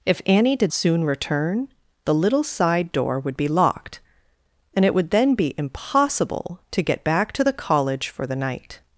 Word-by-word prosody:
If 185 - +1
Annie 215 +8 +5
did 210 - 0
soon 165 -2 +2
return, 155 - -2 0.4
the - - +2
little 205 - +2
side 175 - 0
door 130 -1 -1
would 135 -1 -6
be 145 0 -1
locked, 175 +4 0 0.7
and 195 0 +4
it 195 - +3
would 185 -3 0
then 255 +6 +4
be 165 - -1
impossible 180 - -1
to 190 - -1
get - - -2
back 165 +7 +1
to 275 - 0
the 275 - +3
college 140 - -1
for 135 - -7
the 130 0 -5
night. 135 -2 -7
175 Hz, 180 wpm, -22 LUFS, 145-210 Hz, 0.7 s, Annie